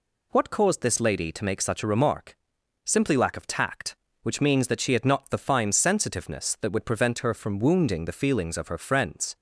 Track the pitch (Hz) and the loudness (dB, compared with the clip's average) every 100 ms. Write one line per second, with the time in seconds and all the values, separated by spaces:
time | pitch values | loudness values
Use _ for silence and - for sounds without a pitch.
0 | _ _ _ 254 - - 202 165 120 - | _ _ _ -2 0 2 2 4 0 2
1 | 113 95 82 - 101 98 - 92 107 104 | 2 0 -4 -2 -4 -2 -4 -2 0 2
2 | 143 73 - _ _ _ _ _ - 220 | 2 0 -8 _ _ _ _ _ -2 0
3 | 214 135 98 110 - - 107 - - - | 2 2 2 0 -8 -4 -4 -4 -14 -14
4 | _ _ 117 - 147 135 123 117 - 120 | _ _ -6 0 2 2 2 -2 0 2
5 | 131 139 - 110 - 135 104 - 175 208 | 2 0 -2 -6 0 0 2 2 2 0
6 | - - - 69 - - 107 104 - 110 | -2 -4 -8 -8 -6 -4 -2 -4 -2 0
7 | 120 117 120 107 110 101 127 185 143 82 | 0 0 -4 -4 -4 0 2 4 2 0
8 | 82 - 139 123 82 85 78 85 - 135 | -4 -2 0 0 -2 -6 -6 -8 0 0
9 | 92 - - - | 0 -4 -10 -8